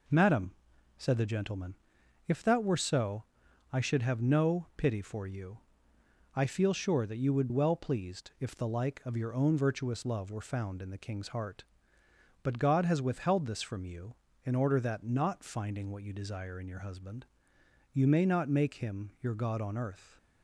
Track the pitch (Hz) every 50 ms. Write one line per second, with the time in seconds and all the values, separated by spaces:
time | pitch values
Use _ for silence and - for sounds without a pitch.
0 | _ - 139 160 190 208 160 107 92 92 - _ _ _ _ _ _ _ _ _
1 | - - 127 113 113 101 113 107 101 - 104 92 90 90 95 _ _ _ _ _
2 | _ _ _ _ _ - 165 - - 220 233 240 214 196 180 - - - - 131
3 | 113 98 101 107 - _ _ _ _ - _ _ _ _ - 131 123 - - 139
4 | 117 127 127 110 117 127 143 151 160 160 170 175 165 - _ - - 139 113 104
5 | 98 - - 110 98 95 95 98 95 92 104 110 _ _ _ _ _ _ _ _
6 | _ _ _ _ _ _ _ 135 139 131 - - 185 190 185 - - 202 175 131
7 | 110 98 110 117 127 139 139 135 135 120 120 131 143 160 170 - - - 139 107
8 | 92 90 90 - _ - _ _ 135 120 - - 123 113 113 117 123 143 135 -
9 | - 127 117 117 113 117 107 127 139 151 160 143 139 139 131 - 135 123 117 -
10 | - 123 117 104 95 95 107 107 - - - 123 113 98 92 92 95 92 95 101
11 | - - 110 101 98 - - 117 107 101 - - - _ _ _ _ _ _ _
12 | _ _ _ _ _ _ _ _ _ 131 120 117 143 143 151 175 180 170 175 143
13 | 127 131 120 - - 175 190 196 156 117 107 - - - 117 95 92 90 87 87
14 | 90 104 - _ _ _ _ _ _ 131 123 127 135 139 139 131 120 120 110 -
15 | 101 113 120 131 151 190 190 - - - - 120 104 104 101 104 101 101 101 101
16 | 101 104 98 101 101 98 104 92 92 92 92 92 92 92 92 92 98 101 92 92
17 | 92 95 104 127 - _ _ _ _ _ _ _ _ _ _ _ _ _ _ 139
18 | 131 139 147 160 185 190 180 175 156 131 143 143 147 139 - - 123 110 98 98
19 | 104 101 - _ - 123 113 104 120 113 110 110 107 101 104 120 123 104 92 -
20 | - - - _ _ _ _ _